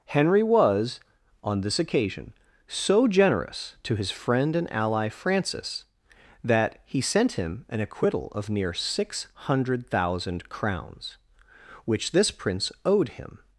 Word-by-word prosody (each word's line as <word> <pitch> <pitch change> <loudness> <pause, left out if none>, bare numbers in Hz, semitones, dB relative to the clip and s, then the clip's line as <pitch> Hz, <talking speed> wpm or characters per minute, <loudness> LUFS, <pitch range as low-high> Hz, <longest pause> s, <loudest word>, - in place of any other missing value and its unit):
Henry 170 +9 +5
was, 130 - +4 0.4
on 105 -2 -1
this 105 - 0
occasion, 110 - -1 0.3
so 220 +7 +4
generous 195 -4 +2
to - - -1
his 100 -4 -2
friend 135 +6 0
and 170 0 -1
ally 110 0 0
Francis, 185 - -2 0.6
that 110 -2 +2
he 135 - -2
sent 220 - +3
him 90 +6 -6
an 110 - -4
acquittal 155 - -1
of 105 0 -6
near 100 -5 -2
six 205 - -2
hundred 130 -2 -1
thousand 90 0 -2
crowns, - - -6 0.7
which 110 -2 -1
this 195 +5 +5
prince 100 -2 -3
owed 200 +3 +4
him. - - -16
120 Hz, 135 wpm, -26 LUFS, -, 0.7 s, Henry